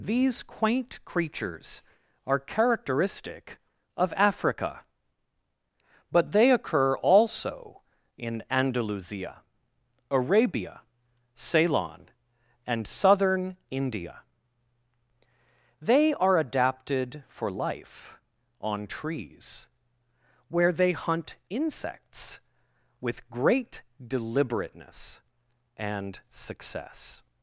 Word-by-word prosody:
These 250 +3 +1
quaint 240 +3 -1
creatures 155 - -4 0.4
are 135 +1 +2
characteristic 195 - 0 0.4
of 180 -1 +1
Africa; 205 0 +2 1.3
but 170 -1 +4
they 220 +5 +7
occur 135 - +4
also 220 +4 +3 0.3
in 115 -1 -5
Andalusia, 110 -8 -2 0.7
Arabia, 180 - +2 0.5
Ceylon, 160 +5 +1 0.6
and 115 -3 -2
Southern 190 -2 +4
India. 130 -10 -4 1.6
They 285 - +5
are 185 -4 +5
adapted 130 0 0
for - - -5
life - - -7 0.4
on 105 -1 -4
trees, 155 - -7 0.8
where 175 +3 +4
they 180 +1 +3
hunt 165 -1 -3
insects 290 - -5 0.6
with - - -5
great 255 -2 +1 0.2
deliberateness 120 +1 -2 0.6
and 100 -2 -6
success. - - -6
155 Hz, 75 wpm, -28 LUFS, 125-200 Hz, 1.6 s, they